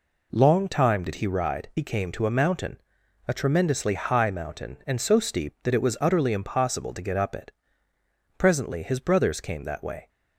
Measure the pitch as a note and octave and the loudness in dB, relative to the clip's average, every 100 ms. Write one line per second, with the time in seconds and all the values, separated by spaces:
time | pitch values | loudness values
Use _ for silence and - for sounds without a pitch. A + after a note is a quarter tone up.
0 | _ _ _ A2 C3+ F3 G3 - B2+ G#2 | _ _ _ 4 6 6 2 2 2 2
1 | F2+ - G#2 F#2 E2 C#2+ - - D3 A2+ | -2 -4 -2 0 -2 -4 -4 -6 -4 -4
2 | F2+ - A2 A#2+ D#3 F#3 F2+ - _ _ | -4 -2 0 2 0 0 -6 -8 _ _
3 | _ _ - - C3+ D#3+ F3+ C3+ G#2+ F#2+ | _ _ -6 -2 2 2 2 0 0 -2
4 | - G#2 G#2+ F#2 D#2 - - - - B2+ | 0 2 2 -2 -8 -10 -12 -10 -6 -4
5 | - A3 - F2+ D2 _ B2 A#2 A#2+ A2 | 4 2 2 -4 -4 _ 0 2 0 0
6 | D#3 F3+ C3 G2+ G2 C3 B2+ - B1+ - | 0 2 2 -2 -2 -2 0 -2 -6 -8
7 | F#2+ F#2 G2 - - _ _ _ _ _ | -2 0 0 -4 -12 _ _ _ _ _
8 | _ _ _ _ F#3 D3+ - E2+ E2+ C3 | _ _ _ _ 2 2 -2 -6 -4 -4
9 | - F#3 A2 D2+ - D#2+ C#2+ C#2+ - - | 2 2 2 0 -6 -8 -6 -8 -8 -10
10 | - _ _ | -14 _ _